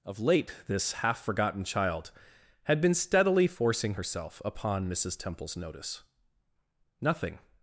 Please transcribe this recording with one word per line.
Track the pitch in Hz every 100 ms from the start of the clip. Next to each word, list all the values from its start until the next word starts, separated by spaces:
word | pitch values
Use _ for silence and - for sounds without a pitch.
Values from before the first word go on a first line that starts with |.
Of | - 98
late | 120 175 - - -
this | 98 -
half | - 113 117
forgotten | - 101 104 98
child | 92 107 95 82 - - - - _ _
had | - 156
been | 175
steadily | 175 - 190 196 185 180
forcing | - 117 113 107
herself | 90 87 92 80 -
upon | 107 - 110 98 92
Missus | 87 92 -
Temple's | 98 85 82 87
notice. | 82 76 - - _ _ _ _ _ _ _ _ _ _
"Nothing | 143 165 85 78 _ _